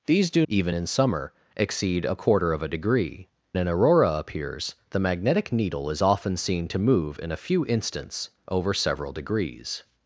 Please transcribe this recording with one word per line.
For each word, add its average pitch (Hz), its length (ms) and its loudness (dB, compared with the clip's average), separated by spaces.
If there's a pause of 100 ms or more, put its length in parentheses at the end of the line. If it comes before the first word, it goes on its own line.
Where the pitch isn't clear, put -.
These 175 260 2
do 165 160 4
even 90 280 2
in 85 140 -2
summer, 90 460 0 (240)
exceed 92 480 0
a 95 120 0
quarter 85 360 4
of 76 100 0
a 78 60 -4
degree, 85 600 -2 (300)
an 90 100 2
aurora 104 460 4
appears, 73 640 -6 (160)
the 98 80 0
magnetic 98 520 0
needle 82 380 -2
is 78 120 -4
often 95 360 2
seen 85 320 -2
to 95 100 -4
move 92 400 2
in 82 120 -8
a 80 60 -4
few 180 280 -2
instants - 640 -6 (200)
over 92 240 0
several 71 400 -4
degrees. 69 680 -6 (240)